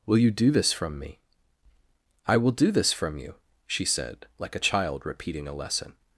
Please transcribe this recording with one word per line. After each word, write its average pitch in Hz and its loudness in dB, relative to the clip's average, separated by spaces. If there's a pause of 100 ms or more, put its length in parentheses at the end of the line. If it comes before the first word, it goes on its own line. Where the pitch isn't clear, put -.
Will 110 4
you 117 6
do 113 4
this 113 2
from 76 -6
me?" 71 -12 (1080)
"I 113 4
will 120 4
do 151 4
this 170 2
from 78 -4
you," - -12 (300)
she - -6
said, - -4 (140)
like - -10
a - -6
child 82 -2
repeating 76 -8
a 71 -8
lesson. - -8 (240)